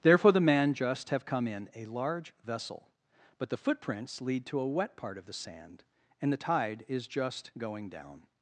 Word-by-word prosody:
Therefore 175 +4 +11
the 190 -1 +5
man 145 -3 +7
just 130 0 -2
have 135 -3 0
come 125 -3 0
in 100 -3 -7
a 115 0 -10
large 140 +9 -4
vessel. 115 0 -7 0.5
But - - -5
the - - -2
footprints 135 - -3
lead 130 0 -2
to 145 - -1
a 130 - -1
wet 185 - -1
part - - -8
of - - -14
the - - -15
sand - - -11 0.4
and 140 0 +3
the 140 - +1
tide 115 -8 0
is 130 -2 -3
just 130 -1 -4
going 105 -4 -7
down. 70 -4 -15
130 Hz, 200 wpm, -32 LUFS, 115-145 Hz, 0.5 s, Therefore